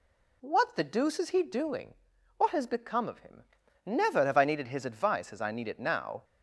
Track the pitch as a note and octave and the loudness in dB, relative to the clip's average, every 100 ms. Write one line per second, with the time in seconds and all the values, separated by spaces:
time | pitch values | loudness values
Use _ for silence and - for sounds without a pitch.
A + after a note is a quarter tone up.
0 | _ _ _ _ C4 F#4 A#4+ - D3 G#3 | _ _ _ _ 0 2 2 0 -2 0
1 | D4+ D4 E4+ F4+ E4 A#3 D#4 - - - | 0 0 0 0 0 -2 -2 -4 -8 -20
2 | _ _ _ _ G#4+ E4 A#3+ A#3 - A#3 | _ _ _ _ 2 2 -2 -6 -2 -2
3 | F#3+ - - - _ _ _ _ - B3+ | -2 -8 -18 -20 _ _ _ _ -4 0
4 | A4 B3 C#3 C#3 C#3 D3+ A#2+ C3+ B2 A2 | 2 4 4 6 4 2 -4 -6 -6 -2
5 | G#3 A#2+ F2 G#2+ G#2+ A2+ A2 - C#3 C3 | 0 0 -4 -6 -4 -4 -6 -4 -2 -2
6 | G#1+ G#2+ _ _ | -4 -10 _ _